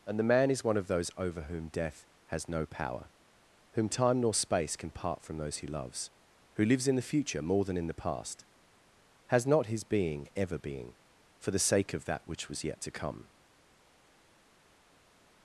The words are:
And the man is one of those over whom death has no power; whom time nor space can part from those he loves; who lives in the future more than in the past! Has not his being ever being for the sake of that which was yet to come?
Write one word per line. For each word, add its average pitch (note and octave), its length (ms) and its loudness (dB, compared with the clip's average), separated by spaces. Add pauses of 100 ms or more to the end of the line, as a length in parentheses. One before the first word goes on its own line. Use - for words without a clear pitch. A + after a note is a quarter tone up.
And G#2 120 -2
the A2 60 2
man B2+ 280 6
is C3 120 -2
one A2 140 4
of F#2 100 0
those F2 300 0
over F2 260 -4
whom E2 240 -6
death D#2+ 380 -6 (220)
has D#2+ 200 -4
no D#2+ 180 -2
power; - 460 -8 (640)
whom A2 160 0
time B2+ 320 4
nor A2+ 120 2
space F2 420 0
can D#2+ 160 -8
part - 300 -4
from D#2+ 160 -8
those D2+ 200 -4
he D2 100 -8
loves; C#2+ 420 -8 (460)
who G#2+ 100 4
lives B2+ 220 4
in C3+ 80 4
the B2+ 60 2
future C3 400 -2
more F#2+ 240 2
than F2+ 120 -2
in E2+ 100 -2
the E2 60 -4
past! - 520 -6 (840)
Has B2 180 4
not C#3 220 4
his A2 160 -4
being D#2 520 0
ever F2+ 220 -2
being C2 400 -8 (400)
for - 140 -2
the F#2+ 80 2
sake G2+ 340 4
of E2 120 -6
that - 220 -4
which - 220 -8
was D2 140 -8
yet - 180 -6
to - 100 -8
come? B1 380 -8 (2250)